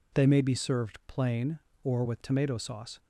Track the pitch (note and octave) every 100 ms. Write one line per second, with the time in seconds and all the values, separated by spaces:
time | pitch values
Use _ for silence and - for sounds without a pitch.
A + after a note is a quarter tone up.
0 | _ - C#3 C#3 C3 B2 - B2 A2 -
1 | - - B2+ A#2 C3 D#3+ _ _ C#3 B2
2 | A#2+ A2+ - C3+ C#3+ A2+ - G#2+ A#2 -